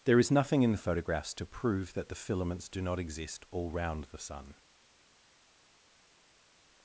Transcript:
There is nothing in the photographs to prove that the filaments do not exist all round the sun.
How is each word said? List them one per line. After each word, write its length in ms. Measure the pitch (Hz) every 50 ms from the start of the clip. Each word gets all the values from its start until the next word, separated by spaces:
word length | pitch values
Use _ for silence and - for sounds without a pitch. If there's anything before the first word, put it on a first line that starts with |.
| _
There 120 | 139 120
is 140 | 120 120 -
nothing 320 | 143 143 131 - 160 139 123
in 80 | 117
the 80 | 107 92
photographs 520 | - 90 85 85 82 - 82 76 - - -
to 100 | - 92
prove 480 | - - - - 120 101 95 92 - -
that 160 | 98 85 -
the 60 | 92
filaments 540 | - - - 107 92 90 87 87 90 - -
do 120 | - 95
not 160 | 92 90 90
exist 480 | 90 87 80 76 80 80 78 - - - _
all 180 | - 90 87 85
round 360 | 78 85 87 85 80 78 73
the 120 | - -
sun. 380 | - - - 76 69 69 69 71 _ _ _ _ _ _ _ _ _ _ _ _ _ _ _ _ _ _ _ _ _ _ _ _ _ _ _ _ _ _ _ _ _ _ _ _ _ _ _ _ _ _ _ _ _